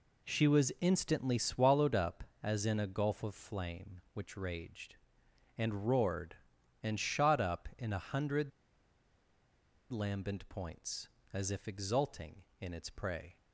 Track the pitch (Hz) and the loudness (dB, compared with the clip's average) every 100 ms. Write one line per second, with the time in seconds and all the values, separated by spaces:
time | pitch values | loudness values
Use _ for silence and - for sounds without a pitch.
0 | _ _ - - 147 147 131 - 175 185 | _ _ -8 4 6 8 4 2 2 2
1 | - 156 127 123 - - 131 139 147 113 | 2 0 2 0 0 4 6 6 4 4
2 | 85 - - _ 107 107 110 107 101 95 | 0 -4 -18 _ -2 0 2 0 0 0
3 | 104 104 110 - - 101 87 85 95 90 | 0 0 -6 -8 -8 -4 -4 -4 -10 -16
4 | _ 110 98 - 92 85 82 - - - | _ -10 -10 -6 -4 -4 -8 -14 -18 -18
5 | _ _ _ _ _ - 113 101 107 131 | _ _ _ _ _ -4 -2 0 2 2
6 | 101 82 82 - _ _ _ _ 110 107 | 2 0 -8 -16 _ _ _ _ -4 -2
7 | - - 147 143 95 85 - - 117 98 | -2 2 4 4 2 -2 -6 -8 -4 -4
8 | - 139 143 143 143 _ _ _ _ _ | -4 -4 -2 -2 -2 _ _ _ _ _
9 | _ _ _ _ _ _ _ _ _ 117 | _ _ _ _ _ _ _ _ _ -2
10 | 104 98 95 98 - - 85 80 - - | 0 0 -2 -4 -6 -8 -8 -8 -10 -10
11 | - _ _ 98 95 98 - 98 98 123 | -12 _ _ -4 -2 -4 -6 -8 0 0
12 | 147 - 78 90 - _ 92 85 - - | 0 -6 -12 -14 -20 _ -8 -6 -8 -6
13 | 101 82 92 - _ | -4 -4 -8 -20 _